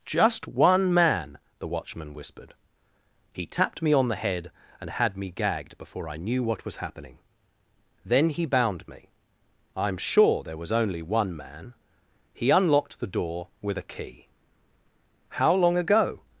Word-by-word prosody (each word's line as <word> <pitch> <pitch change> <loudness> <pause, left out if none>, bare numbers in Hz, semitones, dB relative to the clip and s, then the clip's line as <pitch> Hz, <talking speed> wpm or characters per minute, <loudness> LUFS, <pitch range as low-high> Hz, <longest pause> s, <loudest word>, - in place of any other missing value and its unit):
"Just 225 +1 +2
one 185 0 +4
man!" 90 - +3 0.2
the - - -7
watchman 80 -2 -7
whispered. 75 -1 -14 0.8
"He - - -7
tapped - - -1
me 155 -2 +3
on 135 -3 +4
the 115 - -1
head 90 -5 -4 0.3
and - - -9
had 115 -5 0
me 95 -1 -7
gagged 90 - -4
before 80 - -10
I 75 - -8
knew 115 +10 -2
what 115 -4 -3
was - - -5
happening. 65 -3 -10 0.8
Then 155 +4 +3
he 165 +2 -2
bound 120 - 0
me. - - -18 0.7
I'm 100 -2 -2
sure - - +4
there 80 - -9
was 85 +5 -8
only 110 -7 0
one 95 +1 -1
man. 75 - -14 0.6
He 120 - -1
unlocked 150 -4 +3
the - - -4
door 85 -1 -5
with 100 -1 -3
a - - -5
key." - - -12 1.0
"How 170 - +3
long 175 -1 +3
ago?" 200 +5 +2
110 Hz, 155 wpm, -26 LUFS, -, 1.0 s, one